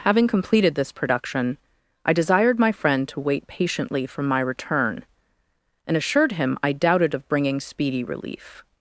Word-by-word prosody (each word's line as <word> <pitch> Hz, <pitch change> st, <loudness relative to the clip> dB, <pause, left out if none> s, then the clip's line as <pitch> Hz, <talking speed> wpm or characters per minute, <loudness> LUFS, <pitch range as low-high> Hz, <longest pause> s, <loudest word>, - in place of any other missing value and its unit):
Having 230 Hz, +3 st, +4 dB
completed 200 Hz, -4 st, +3 dB
this 140 Hz, -2 st, -3 dB
production, 130 Hz, +1 st, -2 dB, 0.5 s
I 160 Hz, -, +4 dB
desired 185 Hz, +9 st, +4 dB
my 225 Hz, -1 st, +4 dB
friend 140 Hz, -8 st, 0 dB
to 145 Hz, -, -10 dB
wait 140 Hz, 0 st, -2 dB
patiently 145 Hz, -6 st, -3 dB
for 145 Hz, +3 st, -10 dB
my 135 Hz, -2 st, +1 dB
return, 130 Hz, -1 st, -2 dB, 0.8 s
and 165 Hz, -, +1 dB
assured 280 Hz, -, +2 dB
him 135 Hz, -8 st, -2 dB
I 145 Hz, 0 st, +2 dB
doubted 170 Hz, +2 st, +2 dB
of 135 Hz, -, -8 dB
bringing 140 Hz, -2 st, 0 dB
speedy 135 Hz, -2 st, -4 dB
relief. -, -, -11 dB
145 Hz, 155 wpm, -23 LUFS, 135-185 Hz, 0.8 s, Having